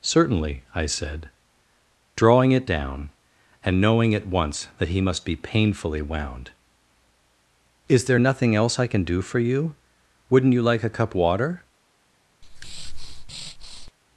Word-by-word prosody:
"Certainly," 80 - +1
I - - -3
said; 75 +1 -6 0.9
drawing 125 +3 +6
it 130 0 +2
down, 70 - -5 0.5
and 95 0 0
knowing 110 +1 +3
at 105 0 -3
once 90 -6 -3
that - - -2
he 95 +3 -2
must 95 -1 -2
be 85 -3 -3
painfully 105 -9 -2
wound; 75 -5 -9 1.4
"is 130 - +4
there 125 -2 +4
nothing 125 -2 +3
else 115 +3 +1
I 125 - +1
can 110 -4 -1
do 90 +2 -2
for 120 +6 -3
you? 135 +7 -1 0.6
wouldn't 130 0 +5
you 125 - +1
like 120 -1 +1
a 115 - -1
cup 115 0 -3
water?" 95 - -1
110 Hz, 130 wpm, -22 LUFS, 85-125 Hz, 1.4 s, drawing